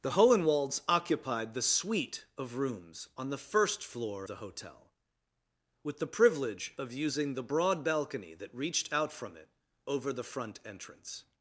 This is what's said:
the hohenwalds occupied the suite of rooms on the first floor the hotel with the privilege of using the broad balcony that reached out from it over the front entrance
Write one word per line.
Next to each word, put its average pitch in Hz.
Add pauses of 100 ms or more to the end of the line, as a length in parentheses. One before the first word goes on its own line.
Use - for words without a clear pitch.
the 135
hohenwalds 156
occupied 135
the 123
suite 175 (100)
of 123
rooms 104
on 131
the 139
first -
floor 104
the 101
hotel 92 (960)
with 147
the 156
privilege 139
of 127
using 143
the 127
broad 160
balcony 139
that 92
reached 147
out 151
from 92
it 78 (380)
over 135
the 120
front 113
entrance - (140)